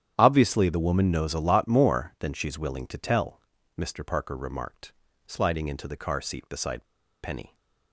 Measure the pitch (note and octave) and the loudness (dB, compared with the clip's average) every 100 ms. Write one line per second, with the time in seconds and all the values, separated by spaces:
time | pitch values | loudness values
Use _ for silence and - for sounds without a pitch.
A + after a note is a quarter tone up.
0 | _ - A#2+ C#3 A#2 A2+ F#2 E2+ E2 F2+ | _ 6 6 8 4 4 2 2 2 4
1 | F#2+ E2 D#2+ D#2+ E2 G2 - A#2+ C3 B1 | 4 2 0 -2 2 2 4 4 4 2
2 | - _ D#2 C2+ D#2 C#2+ D2+ C2 B1 - | -4 _ -8 -6 -8 -6 -6 -6 -10 -12
3 | - A#2 D2+ _ _ _ _ - E2+ - | -2 -2 -2 _ _ _ _ -8 -8 -8
4 | - D#2 - C2+ C2 C2 A1+ _ - _ | -4 -4 -4 -8 -8 -8 -10 _ -20 _
5 | _ _ _ - F#2+ D#2+ D2+ C#2 C#2 C#2+ | _ _ _ -2 0 0 -4 -6 -10 -10
6 | - C#2 - C2 _ - - A#1+ _ _ | -6 -6 -6 -12 _ -8 -8 -8 _ _
7 | _ _ - C2+ - _ _ _ _ | _ _ -10 -10 -12 _ _ _ _